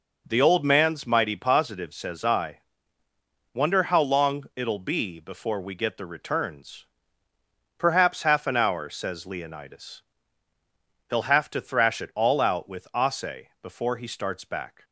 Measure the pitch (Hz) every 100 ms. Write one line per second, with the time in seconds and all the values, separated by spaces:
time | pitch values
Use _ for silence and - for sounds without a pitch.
0 | _ _ - 117 147 175 143 143 160 151
1 | 120 117 107 101 127 139 143 95 85 -
2 | 92 82 117 110 80 78 _ _ _ _
3 | _ _ _ _ _ 120 151 190 160 175
4 | 139 139 143 143 139 - 117 101 92 175
5 | 104 82 80 92 117 104 92 92 110 -
6 | 87 82 - 160 113 73 71 - _ _
7 | _ _ _ _ _ _ _ _ 170 170
8 | 180 - 156 151 143 127 110 87 73 -
9 | 98 85 90 92 82 76 71 78 - -
10 | _ _ _ _ _ _ _ _ _ _
11 | _ 117 113 143 - 135 - 127 113 -
12 | 87 - 113 143 113 90 - 92 - 120
13 | 131 - 85 65 - _ 95 - 120 117
14 | 117 - 98 92 - 80 64 _ _